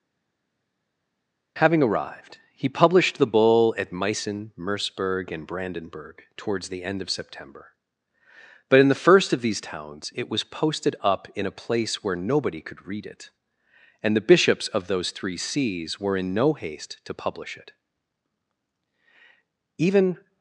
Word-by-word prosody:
Having 160 0 +5
arrived 110 -8 -2 0.2
he 135 - -3
published 170 +5 +4
the 140 - +1
bull 115 +1 +5
at 95 - -5
Meissen, 105 +3 -4
Merseburg, 95 -1 -4
and 80 -3 -9
Brandenburg 85 -2 -10
towards 95 -4 -6
the 90 -1 -10
end 100 +1 -6
of 90 - -10
September. - - -8 1.0
But 135 0 +9
in 135 - +6
the 135 - +1
first 190 +2 +7
of 165 -6 0
these 110 -5 -2
towns 75 -2 -12
it - - -6
was - - -1
posted 155 -1 -2
up - - 0
in - - -4
a - - -8
place 115 -2 -3
where 90 - -2
nobody 90 - -2
could 85 - -16
read 105 +2 -9
it; - - -17 0.7
and 110 0 +1
the 110 - -1
bishops 175 0 +6
of 100 -5 -4
those 90 -2 -2
three 90 -4 -8
sees 95 - -4
were 100 -1 -2
in 95 0 -4
no 145 +9 +3
haste 435 - -11
to - - -9
publish - - -8
it. 420 - -21 2.0
Even 185 +2 +3
105 Hz, 145 wpm, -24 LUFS, 95-145 Hz, 2.0 s, But